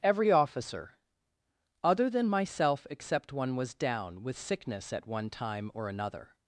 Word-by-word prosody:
Every 210 +2 +6
officer 135 -5 +2 0.9
other 185 +10 +6
than 240 -3 +2
myself 170 -8 +2
except 145 +1 -3
one 130 -2 -1
was 125 -2 -3
down 105 -7 -3
with 130 0 -5
sickness 145 - -5
at - - -4
one 110 -1 -4
time 105 -3 -6
or 110 -2 -5
another. 100 0 -7
130 Hz, 150 wpm, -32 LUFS, 110-175 Hz, 0.9 s, Every